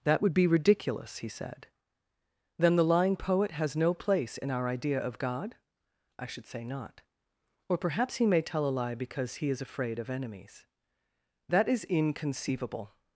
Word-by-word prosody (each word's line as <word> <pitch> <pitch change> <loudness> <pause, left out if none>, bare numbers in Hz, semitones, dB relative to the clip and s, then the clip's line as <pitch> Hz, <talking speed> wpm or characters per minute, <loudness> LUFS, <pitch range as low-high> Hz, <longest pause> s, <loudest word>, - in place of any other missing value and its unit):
That 155 +1 +4
would 200 -4 +3
be 180 +1 +6
ridiculous, 165 +5 +3
he - - -7
said. - - -11 0.9
Then 170 0 +5
the 170 -1 +6
lying 175 +4 +4
poet 190 +2 +1
has 155 -2 -3
no 165 +2 +3
place 180 - -1
in 135 - -5
our 125 -1 -1
idea 130 +3 -1
of 125 -4 -5
God? 125 -1 -4 0.6
I - - -7
should - - -10
say 115 - -9
not. 130 -1 -9 0.7
Or 180 - +2
perhaps 180 - -1
he 240 - +3
may 180 -6 +5
tell 155 -2 -2
a - - +2
lie 120 -2 -2
because 125 +1 -5
he 150 -3 -3
is 135 -1 -2
afraid 125 -3 -5
of 115 +2 -6
enemies? 115 -7 -8 0.8
That 200 +5 +4
is 250 -4 +1
inconceivable. 145 - -2
150 Hz, 175 wpm, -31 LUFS, 125-175 Hz, 0.9 s, be